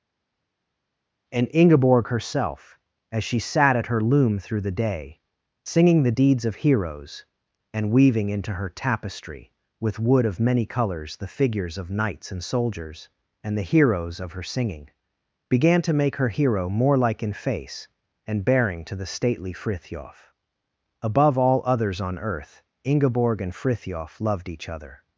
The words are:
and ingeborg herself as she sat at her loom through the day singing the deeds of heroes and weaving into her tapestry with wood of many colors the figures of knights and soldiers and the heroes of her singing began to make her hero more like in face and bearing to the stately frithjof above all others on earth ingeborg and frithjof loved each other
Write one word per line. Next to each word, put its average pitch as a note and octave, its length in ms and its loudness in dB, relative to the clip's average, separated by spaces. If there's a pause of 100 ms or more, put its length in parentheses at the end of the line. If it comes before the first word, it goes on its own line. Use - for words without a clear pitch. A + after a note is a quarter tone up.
(1300)
and B2 200 0
ingeborg C3+ 560 6
herself A2 720 -4 (320)
as A2+ 100 -2
she A#2 180 -2
sat C#3 360 2
at A#2 120 -2
her A#2 120 0
loom A2+ 400 2
through G#2 220 -4
the F#2+ 100 -4
day F2+ 480 -6 (460)
singing E3+ 380 4
the B2 80 4
deeds C3 360 4
of A2 120 -2
heroes E2+ 680 -2 (480)
and G#2+ 180 -2
weaving A#2 380 4
into G#2 240 -4
her F#2 160 -6
tapestry F#2+ 840 -8 (300)
with A2 180 -2
wood B2 260 4
of G2 140 -2
many A#2+ 260 2
colors F#2 520 -6
the G2 100 -10
figures G2+ 500 -2
of F2+ 140 -8
knights G2+ 400 -4
and F#2 100 -8
soldiers F2 680 -6 (340)
and G#2+ 140 -2
the G2+ 60 -2
heroes F2+ 560 2
of F2+ 120 -10
her F#2 120 -10
singing F#2 460 -6 (600)
began E3 320 4
to D#3+ 120 -2
make C#3+ 220 0
her C3 140 0
hero G#2 400 0
more B2 280 2
like A#2 240 0
in G#2+ 120 -4
face - 540 -8 (380)
and G#2+ 180 -4
bearing G#2+ 400 0
to - 100 -10
the F#2+ 120 -8
stately F#2 460 -4
frithjof - 800 -8 (720)
above C3 360 4
all C3 280 4
others A2 340 0
on F#2 180 -4
earth E2+ 440 -8 (220)
ingeborg A#2+ 580 2
and F2+ 100 -4
frithjof F2+ 680 -6
loved G#2 280 -2
each E2 200 -10
other D2+ 360 -14 (140)